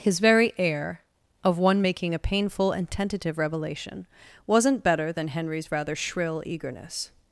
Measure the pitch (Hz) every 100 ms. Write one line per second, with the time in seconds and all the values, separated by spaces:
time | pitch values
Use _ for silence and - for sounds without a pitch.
0 | 208 175 220 226 226 - 180 147 156 170
1 | _ _ _ _ 185 175 185 196 190 180
2 | 175 165 - 196 202 - 190 180 175 -
3 | 196 196 165 160 151 160 151 147 - 190
4 | 180 _ - - - 226 247 254 185 156
5 | 156 165 156 151 160 160 156 151 151 147
6 | - 185 165 160 - 160 135 123 165 -
7 | - _ _